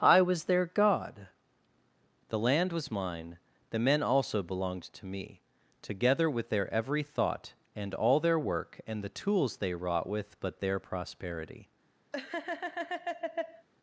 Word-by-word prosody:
I 185 Hz, -, +10 dB
was 180 Hz, -2 st, +2 dB
their 180 Hz, 0 st, +4 dB
God! 180 Hz, -, +2 dB, 1.0 s
The 110 Hz, -, 0 dB
land 145 Hz, +11 st, +4 dB
was 165 Hz, -3 st, -3 dB
mine; 85 Hz, -5 st, -4 dB, 0.3 s
the 115 Hz, -, -1 dB
men 140 Hz, +6 st, +5 dB
also 130 Hz, -6 st, +3 dB
belonged 90 Hz, 0 st, -3 dB
to 105 Hz, -, -14 dB
me, 95 Hz, 0 st, -8 dB, 0.4 s
together 130 Hz, +11 st, +3 dB
with 120 Hz, -4 st, -2 dB
their 100 Hz, -2 st, 0 dB
every 140 Hz, +7 st, +1 dB
thought, 145 Hz, 0 st, -2 dB, 0.2 s
and 100 Hz, -2 st, -5 dB
all 125 Hz, +8 st, +5 dB
their 165 Hz, 0 st, +4 dB
work, 85 Hz, -, -3 dB
and 110 Hz, -2 st, -4 dB
the 100 Hz, -, -5 dB
tools 175 Hz, -, +1 dB
they 95 Hz, -3 st, -1 dB
wrought 85 Hz, -1 st, -1 dB
with, 105 Hz, 0 st, -5 dB
but -, -, -5 dB
their 95 Hz, 0 st, 0 dB
prosperity. 90 Hz, -3 st, -7 dB
110 Hz, 140 wpm, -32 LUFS, 95-150 Hz, 1.0 s, I